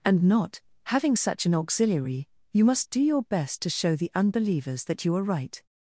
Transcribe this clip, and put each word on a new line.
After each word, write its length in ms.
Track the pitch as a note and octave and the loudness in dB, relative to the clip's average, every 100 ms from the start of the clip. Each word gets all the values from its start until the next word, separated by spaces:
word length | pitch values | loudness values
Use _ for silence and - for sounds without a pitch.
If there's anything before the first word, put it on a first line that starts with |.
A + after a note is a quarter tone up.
And 200 | - F#3 | 4 4
not, 380 | F3+ A3+ - - _ - | 4 4 0 -8 _ -18
having 300 | - C4 D4+ | -4 0 0
such 320 | A#3 - - | 0 -2 -2
an 80 | F3+ | 0
auxiliary, 760 | E3+ E3 - A3+ E3 C3+ C3 C#3 _ _ | 0 -2 0 0 0 -2 -6 -10 _ _
you 100 | G#3 | 2
must 260 | A3 B3+ - | 4 2 -2
do 120 | B3 | 0
your 220 | D4 D4 | 2 0
best 380 | A#3 G3 C#3 - | 0 -2 -2 -6
to 60 | F3 | -6
show 280 | - F3 D#3 | -2 0 0
the 140 | E3+ | -2
unbelievers 720 | F3+ G3+ A3+ G#3 E3 C3 B2+ | 0 0 0 0 -2 -2 -8
that 180 | - D#3+ | -6 -2
you 100 | E3+ F3 | 0 -2
are 60 | |
right. 380 | G3 E3+ B2+ - _ _ | -2 -4 -4 -12 _ _